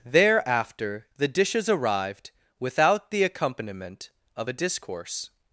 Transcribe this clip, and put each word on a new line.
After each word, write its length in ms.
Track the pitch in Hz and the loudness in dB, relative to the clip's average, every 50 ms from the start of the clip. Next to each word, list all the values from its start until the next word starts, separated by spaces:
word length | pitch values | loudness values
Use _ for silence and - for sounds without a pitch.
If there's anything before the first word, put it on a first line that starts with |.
| _ | _
Thereafter 1000 | 120 131 165 196 214 220 220 - 127 123 117 110 - - - 113 104 101 107 - _ _ | 4 6 6 6 6 4 2 2 2 0 0 0 -2 -6 -6 -6 -6 -6 -8 -12 _ _
the 100 | - 143 | -2 -2
dishes 420 | 143 127 180 196 - - 226 196 226 | 0 2 0 0 2 0 -2 0 0
arrived 640 | 208 160 123 110 101 98 95 98 101 - _ - _ _ _ _ _ _ | 0 0 2 0 0 0 -2 -4 -8 -10 _ -20 _ _ _ _ _ _
without 520 | 123 127 - - 156 165 202 214 _ _ | -8 -4 2 4 4 4 4 2 _ _
the 100 | 214 208 | 0 0
accompaniment 880 | 190 185 _ - 165 135 127 - 113 107 98 95 92 90 95 _ - - _ _ _ _ _ | 0 0 _ -2 -4 -4 -2 -6 -10 -10 -8 -10 -10 -12 -12 _ -18 -20 _ _ _ _ _
of 140 | - 113 | -6 -6
a 60 | 123 | -6
discourse. 800 | 127 127 170 180 - - - - 92 85 85 - - - - - _ _ _ _ | -4 -4 -6 -6 -6 -8 -8 -10 -10 -10 -10 -10 -12 -12 -12 -14 _ _ _ _